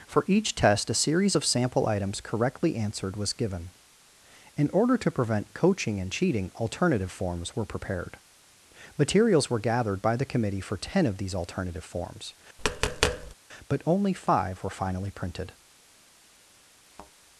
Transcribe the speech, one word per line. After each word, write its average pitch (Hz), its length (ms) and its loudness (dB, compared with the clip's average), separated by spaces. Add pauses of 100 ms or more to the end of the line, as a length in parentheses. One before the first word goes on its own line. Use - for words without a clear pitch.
For - 200 2
each 214 280 2
test - 340 4
a 120 60 -2
series 175 420 2
of 156 100 2
sample 127 420 2
items 101 340 -2
correctly 127 540 -2
answered 101 400 -4
was 104 180 -4
given. 92 380 -6 (840)
In 147 160 2
order 240 260 4
to - 140 0
prevent 110 420 0
coaching 139 460 2
and 92 120 -4
cheating, 104 440 0
alternative 113 560 0
forms 87 440 -6
were 85 100 -2
prepared. - 520 -8 (800)
Materials 185 520 4
were 120 100 2
gathered 110 420 0
by 113 140 4
the 131 100 -2
committee 101 360 0
for 95 160 -6
ten - 280 2
of 98 120 0
these 98 180 -4
alternative 87 480 -6
forms, - 500 -10 (1300)
but 139 180 0
only 196 260 2
five 95 500 0
were 98 80 -4
finally 95 400 -4
printed. - 420 -8 (1900)